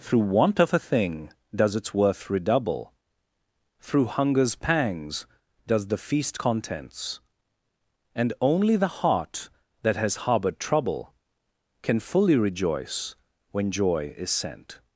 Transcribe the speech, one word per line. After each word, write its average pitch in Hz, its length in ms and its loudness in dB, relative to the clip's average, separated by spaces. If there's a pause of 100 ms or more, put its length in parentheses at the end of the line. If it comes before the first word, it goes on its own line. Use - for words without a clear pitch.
Through 120 200 2
want 107 380 4
of 170 140 4
a 170 60 2
thing 85 520 -2 (240)
does 104 200 2
its - 180 -6
worth 98 340 2
redouble, 95 640 -2 (880)
Through 139 280 0
hunger's 135 480 0
pangs 95 720 -4 (400)
does 107 200 0
the 104 100 0
feast - 420 -4
contents, 98 800 -4 (960)
And 120 260 0
only 196 360 4
the 185 260 -2
heart 101 460 0 (340)
that 110 140 2
has 107 280 -2
harbored 101 360 0
trouble, 98 540 -2 (680)
Can 117 160 0
fully 180 380 2
rejoice 90 800 -2 (340)
when 101 220 -2
joy 87 480 -2
is 90 100 -6
sent. - 520 -6 (160)